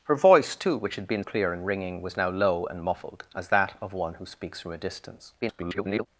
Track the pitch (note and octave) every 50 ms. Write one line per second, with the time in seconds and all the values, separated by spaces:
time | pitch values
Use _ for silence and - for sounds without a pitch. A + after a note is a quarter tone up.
0 | _ - D3 C#3 F#3+ F#3+ F#3+ D#3 C3 - - - - F#3+ D#3 A2+ G#2 G2 - -
1 | G2 - A2 G2+ G2 - - A2 G2 F2 F2 F2 F2+ G2 G2+ G2 F#2 F2+ F2+ E2+
2 | F2 F#2 - - F#2+ F2+ F2+ F#2+ G2+ G2 F2 F2 F2+ - - F2 E2+ F2 - -
3 | - - - - - _ _ F#2+ F2 - G#2+ G2+ G2 F#2 - - G#2+ F#2+ G2 F#2
4 | F2 E2 E2+ - F#2+ - - _ - D#2+ - - - E2+ E2 D#2+ F#2 F#2 - -
5 | - - - - - - _ _ A#2+ A2 - - F2 - - G2 F#2+ F#2+ G2+ -
6 | - _ _